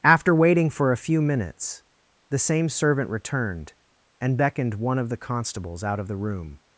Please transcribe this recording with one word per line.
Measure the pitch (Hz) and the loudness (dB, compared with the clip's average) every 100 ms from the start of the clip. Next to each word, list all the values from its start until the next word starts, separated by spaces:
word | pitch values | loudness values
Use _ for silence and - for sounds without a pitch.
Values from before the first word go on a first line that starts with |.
After | 151 160 - | 6 6 6
waiting | 160 165 175 160 | 6 6 6 2
for | - 135 | 2 2
a | 123 | 2
few | - 160 | 0 0
minutes, | 147 139 90 - - - _ _ _ _ _ | 2 0 -2 -8 -12 -12 _ _ _ _ _
the | 139 | -4
same | - 160 165 | 0 0 0
servant | - 151 139 131 | 0 0 0 -2
returned, | 107 - 139 110 87 73 _ _ _ _ _ | -6 -4 -4 -4 -6 -10 _ _ _ _ _
and | 127 | -2
beckoned | 127 143 - 123 | 0 0 0 -4
one | 104 123 131 | -2 -2 -2
of | 117 | -4
the | 120 | -6
constables | - 120 113 104 87 85 | -6 -6 -6 -8 -10 -8
out | 101 101 | -6 -4
of | 98 | -6
the | |
room. | 98 104 95 78 71 _ | -6 -4 -6 -10 -16 _